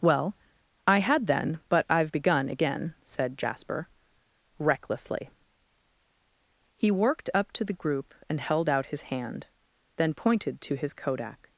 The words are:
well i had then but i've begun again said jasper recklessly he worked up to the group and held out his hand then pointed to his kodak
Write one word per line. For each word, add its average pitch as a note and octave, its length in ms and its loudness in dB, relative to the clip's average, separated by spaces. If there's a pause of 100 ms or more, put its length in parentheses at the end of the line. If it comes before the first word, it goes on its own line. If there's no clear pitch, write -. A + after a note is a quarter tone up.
well D#3 320 4 (540)
i G3 120 6
had B3 280 0
then D3+ 320 0 (100)
but E3+ 200 2
i've E3 240 2
begun C#3+ 380 0
again D3 540 -4
said C3 340 -4
jasper A#2 520 -6 (680)
recklessly - 720 -2 (1500)
he G#3+ 160 2
worked G#3 440 0
up G3+ 180 2
to A3 120 -4
the G3 80 -4
group C#3+ 420 -4 (140)
and D#3 120 -2
held D#3+ 280 0
out C3+ 180 2
his - 160 -8
hand - 440 -6 (500)
then D#3+ 160 2
pointed G#3 500 0
to - 120 -2
his C#3 180 -4
kodak A#2+ 540 -6 (100)